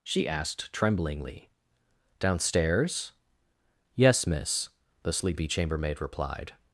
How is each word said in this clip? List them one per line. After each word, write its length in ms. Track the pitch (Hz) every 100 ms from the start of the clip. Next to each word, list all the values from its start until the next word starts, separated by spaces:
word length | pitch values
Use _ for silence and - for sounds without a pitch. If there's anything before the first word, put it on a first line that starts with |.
she 240 | - - 76
asked 460 | 78 - - -
tremblingly. 760 | - 107 98 80 73 71 - - _ _ _ _ _ _ _
"downstairs?" 920 | 95 90 - 90 80 90 165 - - _ _ _ _ _ _ _ _
"Yes, 320 | - 131 123
miss," 440 | - 76 - - - _ _ _
the 100 | 90
sleepy 340 | - 95 85 78
chambermaid 540 | - 82 78 76 73
replied. 540 | 73 - 71 69 - - _